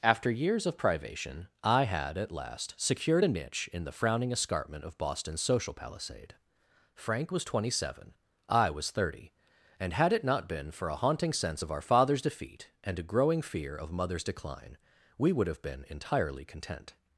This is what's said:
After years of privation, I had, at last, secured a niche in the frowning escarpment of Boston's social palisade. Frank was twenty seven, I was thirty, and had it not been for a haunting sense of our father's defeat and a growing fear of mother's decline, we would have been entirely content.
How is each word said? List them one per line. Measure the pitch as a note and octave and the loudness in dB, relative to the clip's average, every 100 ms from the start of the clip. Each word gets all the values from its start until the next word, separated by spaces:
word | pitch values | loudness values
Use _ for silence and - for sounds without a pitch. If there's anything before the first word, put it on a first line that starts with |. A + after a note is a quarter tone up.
After | A2+ A2+ B2 | 4 4 2
years | A#2 E3+ A3+ | 2 2 2
of | F3+ - | 0 2
privation, | G#2 E2 - - - D2 F2+ _ | 2 2 -2 -10 -8 -8 -12 _
I | A2 B2 | 4 4
had, | B2+ F2 C#2+ E2+ | 4 0 -2 -4
at | G#2 | -4
last, | D#2+ B1 A#1+ - | -4 -6 -6 -10
secured | - - C#3 - E3 | -4 0 0 4 4
a | F#3+ | 4
niche | F2+ B1 - - | 2 -2 -8 -6
in | F2 | -6
the | E2+ | -6
frowning | - A#2 A#2 B2 | 0 2 2 0
escarpment | B2 - E2 - D2+ | -2 0 -2 -4 -10
of | D2+ - | -10 -4
Boston's | D2+ - - D#2 | -4 -2 -6 -4
social | - B2 - | 2 2 0
palisade. | - - - - - - - _ _ _ _ _ | -8 -12 -10 -12 -12 -16 -20 _ _ _ _ _
Frank | - - A2+ D#3 | -8 -2 0 0
was | F3+ | -2
twenty | - A2+ A2+ | 0 0 0
seven, | - C#2+ - - - _ _ - | -2 -4 -8 -18 -20 _ _ 2
I | A#2 G2 | 4 6
was | D2 - | 2 -4
thirty, | - F2 - - _ _ _ _ _ | 0 0 -2 -18 _ _ _ _ _
and | F#2 | -2
had | F2+ E3+ | 4 4
it | A3+ | 4
not | C3 C3+ F2 | 2 0 0
been | D#2+ D2 | -6 -6
for | - E2 | -6 -6
a | D2+ | 0
haunting | B2+ D#3 E2 | 2 2 0
sense | - F2 D#2 | 0 -2 -4
of | D2+ | -4
our | D2+ | -6
father's | - B2 C3+ C#3+ | 4 6 6 4
defeat | D3+ - D#2+ - - _ | 0 -4 -14 -14 -20 _
and | G2+ F2+ | -6 -6
a | |
growing | E2+ G#2+ D3 E3 | 0 2 4 2
fear | - G2 C#2 D2 | -2 -4 -4 -8
of | D2+ | -6
mother's | F2 F2+ F2 | -2 -2 -2
decline, | - - F2 B1+ - B1 _ _ _ - | -4 -6 -8 -10 -14 -20 _ _ _ 0
we | F3 | 2
would | D#3+ F2 | 4 0
have | D2+ | 0
been | D2+ C2+ C#2 | -6 -8 -10
entirely | D2 - C#3+ D#2 C#2 | -12 -2 0 0 -4
content. | C#2 D#2 - - - _ _ | -12 -14 -10 -10 -12 _ _